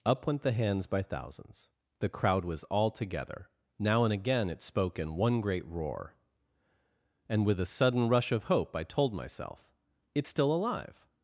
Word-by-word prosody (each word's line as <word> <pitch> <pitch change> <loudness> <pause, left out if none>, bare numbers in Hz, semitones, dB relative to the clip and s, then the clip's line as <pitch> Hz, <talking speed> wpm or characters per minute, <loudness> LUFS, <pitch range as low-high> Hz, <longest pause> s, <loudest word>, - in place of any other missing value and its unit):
Up 125 +5 +2
went 145 -2 0
the 135 -3 +2
hands 100 -4 0
by 95 - 0
thousands, 95 - -11 0.3
the - - 0
crowd 95 -1 +2
was 80 -3 -6
all 105 +2 +2
together 95 - -7 0.3
now 110 +3 +4
and 110 -2 +3
again 105 0 +1
it 80 - -8
spoke 95 -3 -2
in 80 0 -4
one 115 +5 +3
great 100 -4 -2
roar. 80 -6 -7 1.1
And 110 -2 +2
with 105 -2 +3
a 90 - 0
sudden 125 +4 +3
rush 120 0 +4
of 110 -3 0
hope - - +1
I 80 - -2
told 135 - +1
myself, 90 - -10 0.4
"It's 145 -1 -1
still 145 0 +2
alive! 210 +9 -3
105 Hz, 175 wpm, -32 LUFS, 95-125 Hz, 1.1 s, now